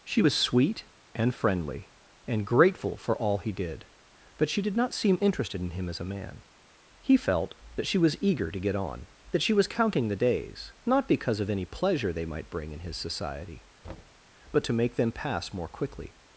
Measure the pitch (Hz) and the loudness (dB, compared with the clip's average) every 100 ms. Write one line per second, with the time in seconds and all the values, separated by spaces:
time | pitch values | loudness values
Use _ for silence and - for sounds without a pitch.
0 | - - 170 - - 123 147 - - - | 0 4 4 4 2 4 4 0 -12 -20
1 | - - 117 - 113 92 76 65 - - | -12 0 0 2 2 2 -2 -6 -10 -20
2 | - - - 110 101 120 180 185 98 - | -20 -16 -4 -2 2 6 6 4 -6 -4
3 | - 113 110 101 110 98 87 78 - - | -2 0 2 0 -2 -4 -6 -6 -12 -20
4 | - - - - 151 - 202 202 247 - | -20 -20 -20 -2 0 0 0 0 -2 0
5 | 214 180 202 190 117 90 90 85 90 87 | 2 4 4 2 -4 -4 -4 -4 -4 -4
6 | 92 98 95 - - - - - _ - | -6 -6 -8 -14 -20 -20 -20 -20 _ -8
7 | - 262 - 87 92 - - - - 190 | 4 4 4 0 0 -8 -10 -6 -2 2
8 | 165 143 - 143 82 95 98 98 90 62 | 2 2 0 0 -2 -2 -2 0 -4 -8
9 | - - - 175 - 208 196 - 226 165 | -14 -20 -4 -2 2 2 2 0 0 2
10 | 113 98 123 92 - 50 - - - 269 | 0 2 2 2 -2 -14 -18 -8 0 0
11 | 269 147 - 104 101 98 90 - 190 160 | 2 0 2 0 0 0 -2 -2 0 0
12 | 101 82 82 76 76 85 78 78 85 78 | -2 -2 -4 -6 -6 -8 -6 -8 -10 -8
13 | 101 - 78 69 82 80 - _ - - | -8 -6 -6 -8 -10 -14 -18 _ -16 -16
14 | - - - - - 151 - 117 120 - | -18 -20 -20 -20 -2 -2 0 0 2 2
15 | 117 - 147 92 - 95 82 - - - | 0 0 -4 -4 -4 -8 -8 -6 -8 -6
16 | 80 - _ | -14 -16 _